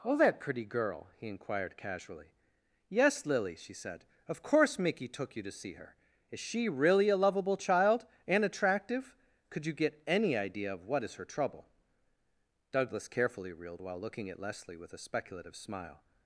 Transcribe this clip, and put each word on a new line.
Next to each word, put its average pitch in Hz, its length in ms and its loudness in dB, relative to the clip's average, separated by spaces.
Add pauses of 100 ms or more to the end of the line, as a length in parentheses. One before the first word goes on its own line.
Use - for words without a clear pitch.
"Oh, 277 140 2
that 277 220 6
pretty 123 260 -4
girl?" 101 500 -2
he 113 120 -10
inquired 98 500 -6
casually. 90 540 -10 (580)
"Yes, 247 380 2
Lily," 107 280 0
she - 180 -16
said. - 320 -10 (220)
"Of - 140 -8
course - 380 4
Mickey 156 280 0
took - 280 -8
you 110 80 -6
to 95 80 -8
see 92 220 -12
her! 80 220 -18 (360)
Is 117 80 -12
she 233 280 -2
really 180 400 6
a 202 100 4
lovable 196 380 4
child, 202 520 4 (180)
and 202 180 4
attractive? 208 720 0 (360)
Could 156 160 -6
you 165 60 -4
get 147 340 0
any 185 280 2
idea 98 380 -2
of 90 120 -10
what 127 180 0
is 101 120 -8
her 92 100 -10
trouble?" - 440 -4 (1040)
Douglas 127 360 -2
carefully 101 460 -2
reeled 85 260 -12
while 90 200 -8
looking 110 280 -8
at 92 120 -10
Leslie 95 380 -10
with 82 140 -14
a 82 60 -14
speculative 87 580 -8
smile. 87 460 -12 (240)